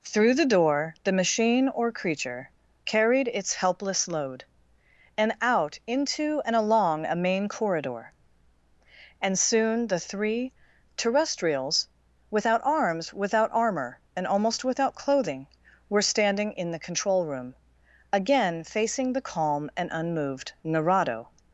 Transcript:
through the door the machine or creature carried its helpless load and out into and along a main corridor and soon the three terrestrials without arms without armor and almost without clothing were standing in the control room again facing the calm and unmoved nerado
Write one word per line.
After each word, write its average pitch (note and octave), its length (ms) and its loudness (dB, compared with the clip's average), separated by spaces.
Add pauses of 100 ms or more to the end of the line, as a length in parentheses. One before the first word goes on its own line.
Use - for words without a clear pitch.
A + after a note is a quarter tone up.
through G#3+ 300 4
the D4 140 4
door D#3+ 560 4
the G3 80 2
machine A3+ 580 2
or A#3 220 -2
creature C3+ 580 -6 (360)
carried A#3+ 420 4
its G3+ 260 -4
helpless F#3 540 0
load C#3+ 360 -4 (760)
and A3 240 2
out A3 440 0
into C#4+ 600 -2
and A#3 100 0
along G#3 500 2
a E3 100 -2
main F#3+ 340 0
corridor C#3 640 -4 (1040)
and F#3+ 180 -2
soon A3+ 500 0
the F#3 120 0
three A3 540 -4 (420)
terrestrials E3 920 0 (440)
without A3 340 2
arms G3 480 0
without G3+ 400 0
armor F3 480 -2 (160)
and F3+ 100 -4
almost G#3 380 0
without C4 320 -2
clothing E3+ 520 0 (420)
were G#3 220 2
standing G#3 420 0
in E3+ 180 -4
the E3 80 -6
control F#3 460 0
room C3 300 -8 (580)
again G3 500 2
facing A#3+ 480 -2
the C4 160 -4
calm D3+ 480 -2
and F3 160 -4
unmoved D#3 640 -4 (100)
nerado D#3+ 640 0 (260)